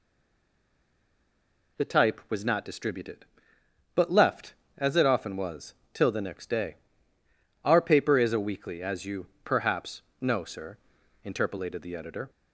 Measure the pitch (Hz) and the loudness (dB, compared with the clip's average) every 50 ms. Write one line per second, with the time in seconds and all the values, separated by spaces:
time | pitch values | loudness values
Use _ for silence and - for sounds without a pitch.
0 | _ _ _ _ _ _ _ _ _ _ _ _ _ _ _ _ _ _ _ _ | _ _ _ _ _ _ _ _ _ _ _ _ _ _ _ _ _ _ _ _
1 | _ _ _ _ _ _ _ _ _ _ _ _ _ _ _ - 143 - - 156 | _ _ _ _ _ _ _ _ _ _ _ _ _ _ _ -6 -4 2 4 4
2 | 127 110 - - - _ 113 101 101 120 110 104 - 98 - - - 113 90 92 | 4 4 2 -2 -6 _ -6 -4 -2 -2 -2 -2 -4 -8 -14 -6 -6 -6 -6 -6
3 | 87 - - _ - _ _ _ _ _ _ _ _ _ _ _ _ _ _ - | -10 -12 -14 _ -20 _ _ _ _ _ _ _ _ _ _ _ _ _ _ 0
4 | 170 - 170 208 165 101 - - - - - _ _ _ _ - 139 139 143 170 | 0 4 4 4 4 4 2 -6 -20 -20 -20 _ _ _ _ -4 -2 2 4 4
5 | 151 135 131 117 - 104 98 95 95 87 80 73 - - _ _ _ _ _ - | 4 4 4 2 0 -6 -4 -4 -4 -6 -6 -10 -14 -18 _ _ _ _ _ 2
6 | 156 127 104 110 101 92 85 - - _ 120 113 101 82 - _ _ _ _ _ | 2 2 2 0 -6 -6 -8 -12 -6 _ -4 -4 -4 -6 -10 _ _ _ _ _
7 | _ _ _ _ _ _ _ _ _ _ _ _ - 131 160 175 170 - 165 143 | _ _ _ _ _ _ _ _ _ _ _ _ 2 4 4 4 6 6 4 4
8 | - 151 143 131 120 113 113 110 101 104 101 - - 98 87 85 90 95 98 90 | 6 4 4 4 4 2 2 -2 -2 -4 -6 -6 -8 -10 -8 -6 -6 -6 -6 -6
9 | - 98 101 95 90 - _ _ _ - 135 117 110 113 98 87 - - - - | -6 -8 -8 -8 -10 -14 _ _ _ -2 -2 0 0 0 -2 -2 -6 -12 -16 -16
10 | _ _ _ _ 127 131 120 98 80 - - 87 80 82 107 _ _ _ _ _ | _ _ _ _ -2 -2 -2 -2 -4 -8 -12 -12 -12 -12 -14 _ _ _ _ _
11 | _ _ _ _ _ 104 95 - 110 - - 95 92 90 85 87 95 90 85 82 | _ _ _ _ _ -12 -4 -2 -2 -2 -2 -6 -6 -6 -6 -8 -10 -8 -10 -10
12 | 78 82 80 101 131 135 _ _ _ _ | -10 -10 -10 -10 -12 -12 _ _ _ _